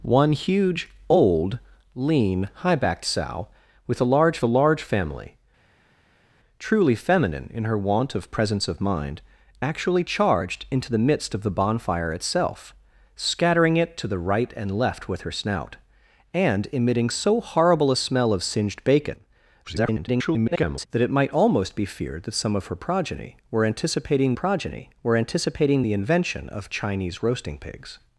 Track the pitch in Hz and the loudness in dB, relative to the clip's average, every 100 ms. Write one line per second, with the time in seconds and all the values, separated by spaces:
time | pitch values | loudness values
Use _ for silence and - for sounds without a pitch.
0 | 113 127 147 151 - 190 190 170 - - | 4 4 4 2 0 2 2 -2 -8 -16
1 | - 180 113 82 90 123 - _ _ 127 | 2 4 6 4 0 -6 -12 _ _ -6
2 | 139 156 101 92 98 - 180 160 92 82 | 0 2 2 0 -4 -4 0 2 0 -2
3 | - - 69 - 107 _ _ _ - 120 | -4 -4 -4 -8 -10 _ _ _ -6 -2
4 | 123 139 165 - 117 123 147 156 - 104 | 2 4 4 2 2 4 4 2 0 -2
5 | 82 65 50 _ _ _ _ _ _ _ | -2 -6 -14 _ _ _ _ _ _ _
6 | _ _ _ _ _ _ - 220 165 110 | _ _ _ _ _ _ 0 4 4 2
7 | - 185 107 73 64 113 110 107 98 104 | 2 2 2 -2 -8 -6 -2 0 2 0
8 | 135 101 - - 107 104 - 82 98 87 | 0 -4 -6 -2 0 0 -4 -2 -2 -2
9 | 71 73 - _ _ _ 131 160 - 180 | -4 -10 -16 _ _ _ -6 -4 -2 0
10 | 175 - 208 98 90 - - 135 - 113 | -2 0 2 2 0 -8 -4 -4 0 2
11 | 123 151 - 101 104 87 98 113 - 85 | 2 2 -2 -4 -2 0 0 0 -2 -2
12 | 82 80 - 180 165 - - - _ _ | -2 -4 -2 -2 -2 -6 -20 -20 _ _
13 | _ - - - 170 170 165 165 165 - | _ -8 -6 0 2 4 4 4 0 -4
14 | - 95 85 101 123 - 101 98 120 - | -4 -2 0 0 0 -4 -4 0 -2 -2
15 | - 92 87 - 107 95 62 - _ _ | -8 -6 -6 -6 -4 -4 -6 -14 _ _
16 | _ _ _ 170 185 98 104 131 120 120 | _ _ _ -2 0 0 -2 0 0 2
17 | 117 - 202 226 - 165 170 165 143 127 | 0 0 0 0 0 2 4 4 2 0
18 | - 127 120 95 - 107 104 - - 143 | 0 2 2 2 0 -2 -2 -2 2 2
19 | - - _ _ _ _ - 107 113 110 | 2 -12 _ _ _ _ -8 -2 0 0
20 | 85 127 - 113 110 247 - - - 117 | 0 -2 0 0 0 0 -2 -2 -4 0
21 | 123 139 139 147 226 135 92 - 101 - | 2 2 2 2 2 2 0 -4 -6 -6
22 | 67 71 - - 110 101 - 90 - 190 | -8 -6 -8 -4 -2 -2 -4 -8 -4 -2
23 | 165 78 57 - _ 113 110 107 165 151 | -2 -8 -12 -18 _ 0 0 0 -2 -4
24 | - 143 135 120 185 196 - 113 - _ | 0 2 2 0 -2 -2 -4 -10 -16 _
25 | 120 117 - 175 - - 147 139 117 104 | 0 2 2 -2 -4 0 2 4 2 0
26 | 98 175 175 - 67 104 - - 104 98 | 2 0 0 -6 -8 -10 -10 -6 -4 -2
27 | 92 87 113 120 - 73 - - - - | -4 -2 -2 -2 -6 -10 -12 -14 -18 -20
28 | _ | _